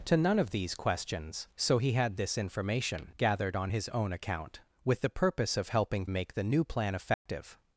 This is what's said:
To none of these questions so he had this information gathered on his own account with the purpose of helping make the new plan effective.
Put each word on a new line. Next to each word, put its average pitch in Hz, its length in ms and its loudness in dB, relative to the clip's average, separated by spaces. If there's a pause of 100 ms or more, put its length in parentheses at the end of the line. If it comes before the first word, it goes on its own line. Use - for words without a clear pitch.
To 170 120 4
none 185 220 4
of 131 100 0
these 92 240 -2
questions 87 840 -4
so 127 220 4
he 131 140 2
had 117 240 2
this 98 200 -2
information 107 800 -2
gathered 101 400 2
on 95 160 0
his 107 180 -2
own 107 240 -2
account 85 480 -6 (240)
with 127 160 2
the - 80 0
purpose - 480 0
of 101 120 -2
helping 101 400 0
make 92 240 -2
the 101 100 -4
new 139 220 2
plan 104 280 -2
effective. - 640 -4 (200)